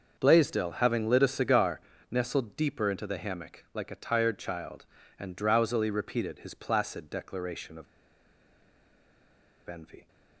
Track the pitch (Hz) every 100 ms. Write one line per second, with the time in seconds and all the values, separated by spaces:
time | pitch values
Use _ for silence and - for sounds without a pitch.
0 | _ _ 131 165 147 107 87 - 123 113
1 | 110 123 131 - 120 123 92 82 _ -
2 | _ 123 120 139 113 - 151 - 104 95
3 | 98 92 101 87 82 - _ 110 98 101
4 | - 117 113 107 - 87 80 71 - -
5 | - _ 98 90 107 117 110 117 110 104
6 | - 123 92 76 90 - - 110 - 87
7 | 78 95 - 95 90 85 - 80 - _
8 | _ _ _ _ _ _ _ _ _ _
9 | _ _ _ _ _ _ - 87 80 -
10 | _ _ _ _